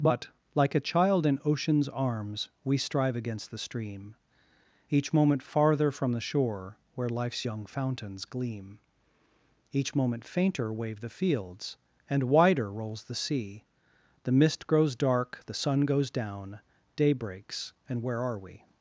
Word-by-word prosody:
But, 150 -5 +2 0.3
like 140 -1 +4
a 150 - +4
child 175 +3 +3
in 135 -2 +3
ocean's 150 0 +3
arms, 110 -6 -3
We 135 0 +2
strive 130 -1 0
against 115 -3 -6
the 110 - -9
stream, 105 -2 -8 0.7
Each 145 0 +1
moment 145 -3 +5
farther 150 -1 +4
from 135 -3 -1
the 120 - -2
shore 110 -7 -2 0.2
Where 125 -2 -2
life's 120 +1 -3
young 110 -4 -6
fountains 110 -5 -5
gleam; 105 -6 -7 0.9
Each 140 0 -1
moment 120 -4 0
fainter 180 -7 0
wave 110 -1 -6
the 120 - -7
fields, 110 - -3 0.3
And 140 -3 +1
wider 150 - +6
rolls 110 +1 -8
the 120 - -9
sea; 110 -6 -3 0.6
The - - -2
mist 150 +4 +5
grows 155 -4 +4
dark, 125 -1 0
the - - -9
sun 140 -2 +2
goes 140 -2 +2
down, 100 -4 -6 0.4
Day 150 -1 +5
breaks, 105 -7 -8 0.2
and 120 -2 -3
where 120 -1 -2
are 125 -3 -2
we? 95 -2 -17
125 Hz, 155 wpm, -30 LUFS, 110-145 Hz, 0.9 s, wider